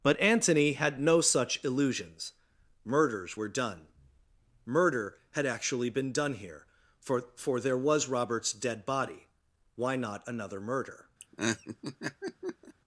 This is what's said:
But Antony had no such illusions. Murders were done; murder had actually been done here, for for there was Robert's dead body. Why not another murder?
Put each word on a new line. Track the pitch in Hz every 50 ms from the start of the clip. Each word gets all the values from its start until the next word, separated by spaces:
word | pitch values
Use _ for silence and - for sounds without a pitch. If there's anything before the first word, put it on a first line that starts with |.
| -
But | 139 147 -
Antony | 190 208 226 226 - - 165 151 147 147 139
had | 139 151 151 143 135
no | 143 165 165 170
such | 160 - - 143 120 - - - -
illusions. | 139 127 135 143 135 113 - 95 82 80 - - - _ _ _ _ _ _ _ _ _ _ _
Murders | 104 131 151 160 135 110 98 90 82 -
were | 107 107 104
done; | 95 131 127 113 95 82 76 - _ - - - _ _ _ _ _ _ _ _ _ _ _
murder | 117 127 160 180 170 135 120 104 95 - _ _ _ -
had | 151 143
actually | 131 113 110 - - 139 123 123 120
been | 107 135 135 135 117
done | 151 147 143 131
here, | 98 101 87 76 73 - _ _ _ _ _ _ _
for | - - 131 123 120 - _
for | - - 151 127 123
there | 110 135 127
was | 127 131 151 151 151 143
Robert's | 127 131 120 120 104 117 113 - - -
dead | 104 - 123 113 110 98
body. | - 135 135 127 90 82 - - _ _ _ _ _ _ _ _ _ _
Why | - 120 127 131
not | 131 123 107 101 101 -
another | 123 120 117 101 95 101 98
murder? | 101 110 131 135 113 - - - - _ _ _ - _ - - 104 113 113 - _ - 117 _ - 139 - _ - 143 - _ 403 - - _ - 370 - _ - - - _ _